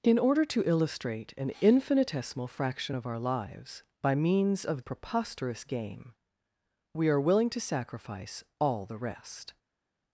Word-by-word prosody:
In 235 -1 +7
order 280 +6 +5
to 235 -7 0
illustrate 140 -9 0
an 135 0 -3
infinitesimal 210 - +4
fraction 130 +2 -4
of 125 -1 -6
our 115 -1 -5
lives 125 -4 -5 0.2
by 135 -1 +3
means 190 +6 +2
of 155 -4 -2
preposterous 130 - -5
game 115 -1 -8 0.8
we 160 0 +2
are 140 -1 +4
willing 205 +10 +4
to 240 - -4
sacrifice 120 - -6 0.2
all 125 -10 0
the 110 - -10
rest. 120 -3 -9
140 Hz, 135 wpm, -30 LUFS, 120-195 Hz, 0.8 s, In